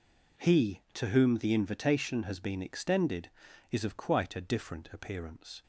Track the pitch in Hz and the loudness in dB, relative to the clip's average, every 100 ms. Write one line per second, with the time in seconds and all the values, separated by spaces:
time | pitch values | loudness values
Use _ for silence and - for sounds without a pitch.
0 | _ _ _ _ - 170 107 90 _ - | _ _ _ _ 4 6 4 -4 _ -6
1 | 113 127 127 113 107 110 98 104 147 143 | 2 4 6 4 2 2 2 0 0 0
2 | - 123 98 92 98 95 92 - - 190 | 0 -4 -4 -6 -6 -6 -6 -6 0 2
3 | 165 87 - _ - - _ 120 104 - | 2 -2 -8 _ -20 -20 _ -4 -4 -6
4 | - 147 90 92 90 113 - 82 80 - | 0 0 0 -8 -4 -4 -4 -12 -12 -16
5 | - 92 82 80 - - | -8 -8 -8 -14 -18 -20